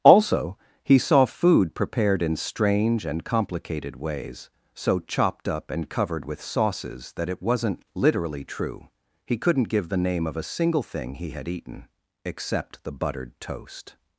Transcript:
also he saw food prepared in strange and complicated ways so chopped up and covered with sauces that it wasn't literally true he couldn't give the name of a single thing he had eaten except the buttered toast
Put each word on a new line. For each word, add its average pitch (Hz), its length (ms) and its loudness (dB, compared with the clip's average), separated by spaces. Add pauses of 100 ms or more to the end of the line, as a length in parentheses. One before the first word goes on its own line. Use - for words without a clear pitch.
also 104 540 6 (260)
he 139 140 6
saw 135 280 6
food 120 500 2
prepared 101 460 0
in 80 140 2
strange 107 680 0
and 80 180 -4
complicated 82 720 -4
ways 65 540 -8 (240)
so 95 260 0
chopped - 480 -2
up 78 220 -4
and 78 200 -4
covered 82 360 -4
with 73 160 -8
sauces 78 760 -4
that 85 140 -4
it 92 120 -6
wasn't 113 420 -2 (100)
literally 87 500 0
true 67 460 -8 (420)
he 120 60 0
couldn't 135 320 0
give 92 220 0
the 95 60 0
name 90 300 0
of 76 100 -4
a 82 60 -4
single 165 400 0
thing 67 320 -6
he 76 160 -8
had 71 160 -8
eaten 64 400 -8 (380)
except - 580 -6
the - 80 -6
buttered 67 500 -4
toast - 540 -12 (240)